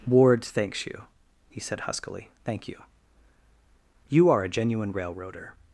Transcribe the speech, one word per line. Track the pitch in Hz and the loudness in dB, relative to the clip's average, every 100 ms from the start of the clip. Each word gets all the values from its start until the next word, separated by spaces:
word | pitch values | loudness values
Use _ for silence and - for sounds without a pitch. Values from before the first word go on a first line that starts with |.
| - | 4
"Ward, | 127 131 120 | 6 6 4
thanks | - - 104 - | 0 -4 -4 -6
you," | - - - _ _ _ _ | -10 -14 -18 _ _ _ _
he | - | -16
said | - 104 | -10 -8
huskily. | - - - 92 - _ | -8 -10 -10 -14 -16 _
"Thank | - 107 - | -10 -8 -10
you. | 92 - _ _ _ _ _ _ _ _ _ _ _ _ | -16 -20 _ _ _ _ _ _ _ _ _ _ _ _
You | 147 175 | 4 6
are | 120 | 4
a | 92 | 0
genuine | 113 113 113 101 | -2 0 -2 -4
railroader." | 98 90 90 92 92 87 - _ | -6 -8 -10 -14 -14 -18 -20 _